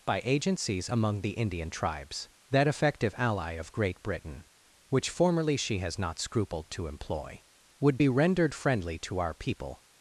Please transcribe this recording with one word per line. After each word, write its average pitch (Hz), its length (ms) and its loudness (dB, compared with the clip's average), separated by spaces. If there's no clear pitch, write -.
By 98 220 0
agencies 135 640 0
among 107 320 2
the 98 160 -2
Indian 87 320 -2
tribes, - 580 -6
that 135 180 4
effective 143 520 2
ally 101 320 0
of 82 220 -8
Great 98 280 0
Britain, 80 440 -8
which 131 200 2
formerly 165 480 2
she 107 220 -2
has 90 200 -4
not 85 220 -4
scrupled 85 500 -4
to 85 160 -6
employ, 76 560 -8
would 139 180 4
be 143 120 4
rendered 160 460 4
friendly 87 440 0
to 95 200 -4
our 85 140 0
people. 69 500 -6